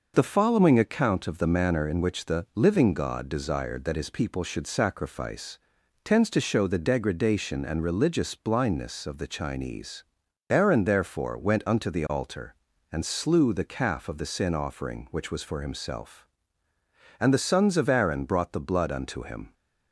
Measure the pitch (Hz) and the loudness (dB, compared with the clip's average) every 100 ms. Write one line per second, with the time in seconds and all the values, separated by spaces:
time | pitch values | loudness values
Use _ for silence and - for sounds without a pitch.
0 | _ - 135 202 220 226 180 120 110 - | _ 0 2 2 4 6 8 8 4 0
1 | 127 92 - 80 85 87 90 80 76 85 | 0 0 -4 -2 2 2 2 0 0 0
2 | 87 - - 82 - 101 175 208 117 73 | 0 -2 -4 -4 -4 2 2 6 2 2
3 | 69 62 67 73 71 71 64 64 71 80 | -4 -6 -6 -6 -2 -4 -4 -6 -4 -4
4 | 71 - 113 92 85 - 76 - 104 - | -6 -4 -4 -4 -4 -6 -4 0 -2 -2
5 | 76 - 58 55 - - _ _ _ _ | -10 -6 -10 -10 -14 -18 _ _ _ _
6 | - 220 226 160 - 120 95 90 80 127 | 2 2 4 0 2 2 2 0 0 0
7 | 104 85 110 101 - 69 65 80 82 90 | 0 0 0 0 -2 -6 -2 -2 -2 0
8 | 160 156 82 - - 113 127 76 58 - | 0 0 -4 -6 -2 0 0 -2 -6 -10
9 | 78 71 - - 78 67 64 55 - - | -10 -10 -10 -6 -6 -6 -8 -10 -12 -16
10 | _ _ _ _ _ 143 208 139 95 101 | _ _ _ _ _ 2 4 4 4 2
11 | 90 - 62 60 87 107 - 110 101 80 | 0 -4 -6 -2 0 0 2 0 0 -2
12 | 76 71 64 - 60 _ _ _ _ 78 | -2 -4 -6 -12 -14 _ _ _ _ -6
13 | - - 151 170 131 92 85 - 123 78 | -4 -4 2 4 4 0 -6 -2 -2 -2
14 | - 76 76 - 92 80 71 - 67 58 | -6 -8 -8 -2 -2 0 -4 -6 -8 -8
15 | 62 82 - 76 - 76 71 65 - 60 | -8 -8 -6 -8 -6 -6 -6 -8 -8 -10
16 | 55 - _ _ _ _ _ _ _ _ | -12 -20 _ _ _ _ _ _ _ _
17 | - _ 120 135 - 185 202 170 135 127 | -20 _ 2 2 4 4 4 4 4 4
18 | 95 71 67 92 87 92 69 90 80 67 | 4 0 0 0 0 -4 0 0 0 -2
19 | 67 - 57 57 52 _ _ _ _ | -6 -8 -10 -12 -14 _ _ _ _